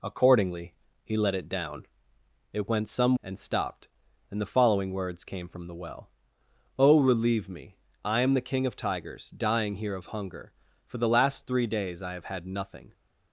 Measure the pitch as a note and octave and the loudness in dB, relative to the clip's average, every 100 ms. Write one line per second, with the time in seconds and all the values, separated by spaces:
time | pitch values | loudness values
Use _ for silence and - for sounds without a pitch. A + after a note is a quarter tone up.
0 | - - C3 B2 F#2+ F2 F2 _ _ _ | -10 2 6 6 4 -4 -10 _ _ _
1 | - A2 G#2 F#2+ D2+ F#2 D#2 D2 - _ | -4 0 0 -2 -4 -6 -4 -8 -14 _
2 | _ _ _ _ _ G#2 G2+ A2 G#2+ - | _ _ _ _ _ -6 -2 -2 -2 0
3 | B2 B2+ - F#2+ - G#2 E2+ - - _ | 2 2 -2 -10 -4 -4 -4 -8 -20 _
4 | _ _ _ G#2 G#2 C3 A#2+ G2+ F#2+ F#2+ | _ _ _ -6 0 4 6 4 0 -4
5 | F#2 F2+ - F#2+ F2+ F2+ F2 E2+ E2+ - | -6 -8 -10 -10 -10 -12 -12 -10 -10 -12
6 | - _ _ _ _ _ _ - C#3 D#3 | -16 _ _ _ _ _ _ 4 6 8
7 | C3 A#2 A#2+ A2+ F#2+ E2+ C#2 _ _ _ | 6 4 2 0 -2 -12 -14 _ _ _
8 | G#2 A2+ C3 C3+ - C3 C3 - G#2+ F#2 | -2 2 2 2 0 -2 -2 -2 -4 -4
9 | E2 B1+ - F#2+ A2 A2+ G#2+ G2 G#2 F#2+ | -6 -14 -16 -2 0 0 -2 -4 -4 -6
10 | - G#2+ G2 E2+ - _ _ _ _ A#2 | -6 -8 -6 -10 -16 _ _ _ _ -2
11 | A2+ A#2 C3+ - - B2+ A#2 G#2+ F#2+ F2 | 2 4 2 0 -2 -2 0 -2 -4 -6
12 | F#2 F2+ - F#2+ F2+ F#2+ G2 C#2 C2 _ | -8 -8 -8 -8 -6 -6 -8 -12 -18 _
13 | _ _ _ | _ _ _